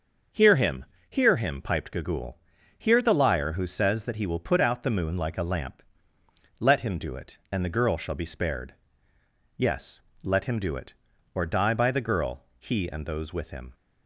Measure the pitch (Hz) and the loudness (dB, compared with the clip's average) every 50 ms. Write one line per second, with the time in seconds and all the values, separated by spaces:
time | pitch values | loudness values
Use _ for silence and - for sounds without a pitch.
0 | _ _ _ _ _ _ _ - 214 214 190 135 117 82 67 65 - _ _ _ | _ _ _ _ _ _ _ 6 8 8 8 8 4 2 0 -4 -10 _ _ _
1 | _ _ - 135 262 233 190 110 113 82 69 69 - - 87 78 - - - 90 | _ _ -2 2 4 4 4 4 0 -2 -4 -4 -2 -2 -2 -2 -2 -4 -6 -4
2 | 78 87 85 69 62 60 - _ _ _ _ _ _ _ _ _ - 220 226 247 | -2 -2 -4 -4 -4 -8 -12 _ _ _ _ _ _ _ _ _ 2 4 4 4
3 | 233 240 202 147 139 120 95 78 71 78 82 90 92 87 - - 107 98 110 113 | 4 2 4 4 4 4 4 2 0 -2 -2 -2 -2 -2 0 0 2 2 2 0
4 | - - 107 107 107 90 85 85 - - 175 180 147 120 123 - - 131 113 92 | -4 -6 -4 -4 -2 -2 -2 -4 0 0 2 2 2 0 -2 -2 -2 -2 0 0
5 | 85 78 87 90 80 80 80 - 87 85 92 85 67 64 - _ _ _ _ _ | 0 -2 -2 -2 -4 -4 -2 -4 -4 -2 -2 -4 -4 -6 -12 _ _ _ _ _
6 | _ _ _ _ _ _ _ _ _ _ _ _ 110 127 143 - - 113 92 82 | _ _ _ _ _ _ _ _ _ _ _ _ 4 4 4 4 2 -4 -4 -2
7 | - 76 64 67 - - - _ _ _ - 92 90 90 82 113 123 113 85 78 | -4 -6 -8 -8 -10 -14 -20 _ _ _ -4 -2 -2 0 0 0 2 2 0 -2
8 | - - 76 73 85 - - _ 90 80 69 62 64 62 - _ _ _ _ _ | -4 -6 -4 -4 -4 -6 -4 _ -2 -2 -2 -4 -8 -12 -16 _ _ _ _ _
9 | _ _ _ _ _ _ _ _ _ _ _ - 123 107 71 - - - - - | _ _ _ _ _ _ _ _ _ _ _ -2 0 0 0 -2 -6 -10 -10 -12
10 | _ _ _ - - 98 95 95 - - 120 110 95 85 71 65 - - - _ | _ _ _ -10 -2 0 0 0 0 0 -4 -2 -2 -4 -4 -4 -8 -12 -20 _
11 | _ _ _ _ _ _ _ 92 87 82 - 92 98 110 113 110 120 127 127 135 | _ _ _ _ _ _ _ -4 -4 -2 0 0 2 2 2 2 0 0 0 -2
12 | 117 117 107 87 73 62 62 - _ _ _ _ - - 123 104 87 - - 78 | -2 0 0 0 0 -2 -4 -8 _ _ _ _ -6 -4 -2 -2 -2 -4 -6 -6
13 | 76 - 78 78 80 78 - 85 76 - - 65 64 62 - _ _ _ _ _ | -6 -4 -4 -6 -6 -6 -6 -8 -8 -6 -10 -12 -12 -14 -18 _ _ _ _ _
14 | _ | _